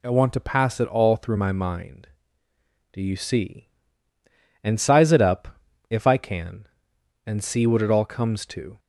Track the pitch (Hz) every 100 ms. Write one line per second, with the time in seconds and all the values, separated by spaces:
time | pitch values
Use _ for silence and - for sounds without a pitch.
0 | 123 123 131 127 - 135 131 - 120 113
1 | 110 113 - 104 98 95 92 87 - 92
2 | - _ _ _ _ _ _ _ _ -
3 | 95 95 - 123 92 - _ _ _ _
4 | _ _ _ _ _ _ 107 110 - 143
5 | 160 160 95 92 - - _ _ _ 110
6 | 135 127 - 90 85 95 104 _ _ _
7 | _ _ - 104 - 120 117 117 107 107
8 | 107 - 117 107 - - - 107